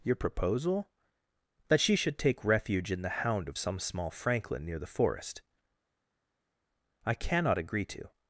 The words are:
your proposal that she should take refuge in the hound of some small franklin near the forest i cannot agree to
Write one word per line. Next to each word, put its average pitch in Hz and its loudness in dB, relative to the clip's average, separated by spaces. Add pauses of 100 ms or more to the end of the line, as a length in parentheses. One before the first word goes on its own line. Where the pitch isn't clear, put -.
your 123 2
proposal 139 0 (760)
that 156 6
she 214 4
should 160 -2
take - 2
refuge 104 2
in 90 -2
the 90 -4
hound 104 -2
of 71 -8
some 92 -2
small 87 -4
franklin 110 -4
near 82 -4
the 76 -6
forest - -2 (1600)
i 117 0
cannot 160 2
agree 90 -2
to - -12 (180)